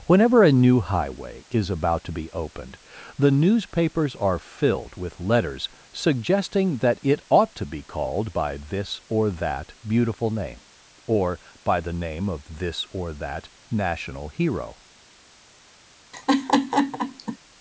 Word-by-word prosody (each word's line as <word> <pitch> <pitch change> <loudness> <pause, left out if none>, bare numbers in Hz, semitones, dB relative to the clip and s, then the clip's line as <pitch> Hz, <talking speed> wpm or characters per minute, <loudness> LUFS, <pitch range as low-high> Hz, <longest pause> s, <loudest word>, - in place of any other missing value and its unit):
Whenever 225 +7 +8
a 175 -7 +9
new 125 -1 +7
highway 85 - -5
is 110 -6 0
about 85 -3 -1
to 90 - -8
be 80 -1 -8
opened, - - -9 0.4
the 140 0 +6
newspapers 165 - +2
are 95 -4 0
filled - - -2
with 90 -1 -9
letters 95 - 0 0.2
suggesting 180 - +1
that 120 0 +2
it 140 +1 +2
ought 220 - +5
to - - -6
be 75 0 -10
called - - -4
by 70 -1 -2
this 95 +8 -6
or 110 -1 +1
that 90 - -5
beautiful 115 0 +1
name, 110 -2 -6 0.4
or 95 -6 +1 0.3
by 90 - +2
the 85 0 -7
name 85 +3 -4
of 80 -6 -7
this 80 +1 -5
or 90 -4 -6
that 75 - -9 0.2
national 70 +2 -3
hero. 170 - -3
100 Hz, 130 wpm, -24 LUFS, 85-140 Hz, 0.4 s, a